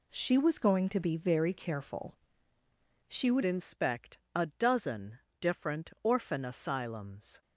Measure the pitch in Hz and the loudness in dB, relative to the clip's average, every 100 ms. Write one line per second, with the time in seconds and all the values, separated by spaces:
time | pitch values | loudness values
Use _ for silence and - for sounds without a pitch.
0 | _ - - 254 311 - 214 190 190 190 | _ -6 4 6 6 4 4 4 2 0
1 | 165 160 180 160 160 185 - 143 - - | 0 0 2 2 2 -2 -4 -6 -6 -10
2 | - _ _ _ _ _ _ _ _ _ | -10 _ _ _ _ _ _ _ _ _
3 | _ - 254 254 190 180 - - 147 123 | _ -2 2 2 2 -2 -4 -2 -2 -2
4 | - - _ - 165 _ 240 254 143 110 | -8 -20 _ -4 -4 _ 2 2 -2 -6
5 | 101 117 _ _ 170 175 156 151 165 - | -8 -14 _ _ -2 0 -4 -6 -8 -4
6 | 220 247 - 139 127 - - 135 120 110 | 0 0 0 -4 -4 -6 -4 -4 -4 -6
7 | 101 98 - - _ | -10 -12 -12 -14 _